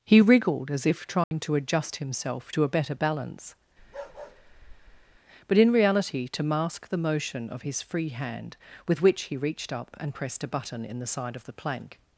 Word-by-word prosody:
He 215 0 +10
wriggled 215 - +7
as 140 -1 -3
if 160 +2 +1
trying 170 -3 -1
to 150 -1 -1
adjust 145 +2 -1
himself 130 -3 -6
to 155 - +1
a 150 - +4
better 150 -1 -1
balance, 155 0 -4 1.9
but 195 - +3
in 225 +2 +9
reality 200 - +3
to 150 - -4
mask 155 +2 -2
the 185 - -3
motion 150 -7 -2
of 125 -1 -10
his 140 -3 -4
free 165 -3 -4
hand 120 -2 -8 0.3
with 170 -3 +2
which 190 0 +5
he 140 - -6
reached 150 +2 -4
up 120 - -8
and 145 -3 -6
pressed 135 -3 -7
a - - -5
button 125 -5 -6
in 120 +3 -9
the 125 - -8
side 125 +1 -5
of 120 - -13
the - - -14
plank. - - -8
150 Hz, 185 wpm, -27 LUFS, 130-170 Hz, 1.9 s, He